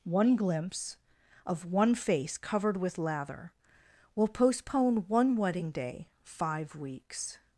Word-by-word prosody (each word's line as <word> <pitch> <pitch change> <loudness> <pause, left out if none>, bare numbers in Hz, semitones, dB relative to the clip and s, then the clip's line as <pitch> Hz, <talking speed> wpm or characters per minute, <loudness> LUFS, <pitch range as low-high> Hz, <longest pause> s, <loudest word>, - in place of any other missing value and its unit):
One 210 +7 +5
glimpse 185 -5 -2 0.5
of 180 -1 -4
one 205 +7 +4
face 195 - 0
covered 210 -1 -1
with 185 -1 -3
lather 160 +1 -5 0.6
will 215 0 +3
postpone 250 -2 +3
one 240 +3 +5
wedding 180 -6 -1
day 135 +4 -7 0.2
five 155 0 -5
weeks. 135 -3 -8
185 Hz, 120 wpm, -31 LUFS, 160-220 Hz, 0.6 s, One